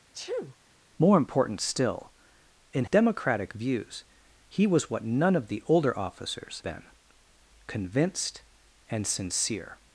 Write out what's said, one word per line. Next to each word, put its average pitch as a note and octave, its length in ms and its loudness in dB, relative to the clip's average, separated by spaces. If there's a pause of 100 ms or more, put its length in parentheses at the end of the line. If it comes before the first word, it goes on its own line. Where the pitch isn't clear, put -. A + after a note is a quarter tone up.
(1000)
More F#3+ 180 8
important A#2+ 440 0
still, - 500 -4 (640)
in B2+ 120 0
democratic D3+ 720 2
views A#2 500 -6 (440)
he G3 180 2
was F3 240 2
what A2 140 -4
none C#3 300 2
of C3+ 140 0
the G#2 180 -6
older D3 320 4
officers - 640 -8
been, - 220 -10 (840)
convinced A2+ 760 -2 (460)
and G#2+ 180 -4
sincere. - 720 -4 (160)